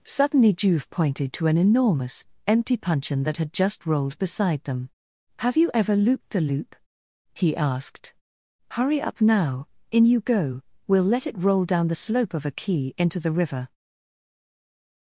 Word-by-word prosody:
Suddenly 275 -6 +4
Juve 175 -5 0
pointed 140 -5 -2
to 165 - -1
an 160 +1 +3
enormous 190 - +2 0.2
empty 230 +4 +2
puncheon 150 - -2
that 155 +1 -3
had 160 -2 -4
just 190 -1 0
rolled 145 -3 -2
beside 180 -5 0
them. 130 -2 -6 0.5
"Have 245 +2 -1
you 330 +1 +3
ever 215 -2 +2
looped 230 +6 +1
the 195 - -1
loop?" 140 -1 -4 0.6
he 165 -5 0
asked. 135 -4 -4 0.6
"Hurry 275 +5 0
up - - -6
now; 165 -12 +2 0.2
in 230 0 +6
you 240 0 +4
go; 170 - -1 0.3
we'll 190 -1 +4
let 240 +7 +1
it 200 - -7
roll 190 0 +2
down 170 -2 +1
the 165 - 0
slope 225 +4 +1
of 150 -2 -5
a 145 - -2
quay 140 -6 -4
into 175 0 0
the 165 -1 -2
river." 140 -7 -3
175 Hz, 165 wpm, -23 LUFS, 150-220 Hz, 0.6 s, in